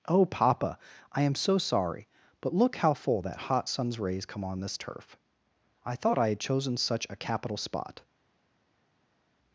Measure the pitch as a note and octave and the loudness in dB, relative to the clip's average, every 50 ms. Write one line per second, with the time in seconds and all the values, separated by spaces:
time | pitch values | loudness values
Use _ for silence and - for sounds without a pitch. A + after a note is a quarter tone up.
0 | _ - E3 F#3+ F#3+ - - - A2+ B2 C3 - - E2+ D2+ _ - - - - | _ 4 4 4 4 4 4 4 4 4 4 4 0 -4 -4 _ -14 -20 -20 -20
1 | - - - C#3 C#3+ C#3+ C3+ - - - F#3+ F#3+ - - - G#2 F#2 E2+ - - | -20 -4 0 2 2 2 2 0 2 2 2 2 2 2 2 2 2 0 -2 -6
2 | G#2 _ _ _ _ _ _ _ - - D#3 F#3 A#3+ B3+ - - - D#3+ C#3+ - | -10 _ _ _ _ _ _ _ -4 -2 2 4 2 2 2 4 4 4 4 4
3 | - D3 A#2+ G2 E2+ F#2 - - - - C3+ B2+ - - - - B2 A#2+ A#2 A2+ | 0 0 0 2 0 -4 -8 -8 -2 0 0 0 0 -2 -4 -2 -2 -2 -2 -2
4 | G#2 F2+ F#2 F#2+ F#2+ - - G#2 G2 F#2 F#2 F#2 G2 G2 - - - - - - | -2 -2 -2 -4 -6 -8 -8 -6 -6 -4 -4 -6 -6 -6 -8 -8 -10 -12 -12 -12
5 | - _ - _ _ _ _ _ _ _ _ _ _ _ _ _ _ A#2+ B2 - | -14 _ -20 _ _ _ _ _ _ _ _ _ _ _ _ _ _ -8 -8 0
6 | - A3 A3+ C#3 A#2 G#2+ G#2 G#2 - - C3+ C3+ C3+ C3+ B2 A#2+ - - A#2 A2+ | 0 0 2 4 2 2 2 0 0 0 0 0 0 -2 -2 -2 -2 -2 -2 -2
7 | - - G#2 - - - A#2 A2 - - G#2 G#2 - - - F2 - - - - | -2 -6 -8 -8 -4 -4 -4 -4 -4 -6 -6 -6 -6 -6 -6 -6 -6 -8 -14 -18
8 | - _ _ _ _ _ _ _ _ _ _ _ _ _ _ _ _ _ _ _ | -20 _ _ _ _ _ _ _ _ _ _ _ _ _ _ _ _ _ _ _
9 | _ _ _ _ _ _ _ _ _ _ | _ _ _ _ _ _ _ _ _ _